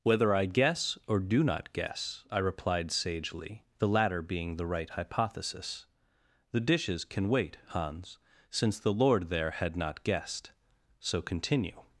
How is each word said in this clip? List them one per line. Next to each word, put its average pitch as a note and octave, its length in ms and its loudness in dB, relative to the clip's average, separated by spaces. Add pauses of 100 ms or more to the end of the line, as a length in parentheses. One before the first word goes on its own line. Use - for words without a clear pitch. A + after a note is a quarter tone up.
"Whether A2+ 300 6
I G2 120 4
guess B2+ 520 2 (100)
or G#2 120 2
do G2+ 240 2
not - 300 -2
guess," - 580 -6
I G#2 80 0
replied F2+ 520 0
sagely, - 720 -6 (140)
the A2 100 2
latter G2+ 340 2
being E2+ 360 -4
the E2+ 80 -2
right E2+ 240 -2
hypothesis, - 960 -6 (680)
"the A#2+ 80 2
dishes A#2 460 0
can G2 240 0
wait, A2 280 0 (100)
Hans, E2 500 -6 (320)
since A2 300 0
the G#2+ 140 2
Lord G#2+ 360 4
there D#2+ 220 0
had E2+ 240 -2
not D#2+ 280 -4
guessed; - 480 -4 (480)
so - 220 -2
continue." F#2 600 -2 (160)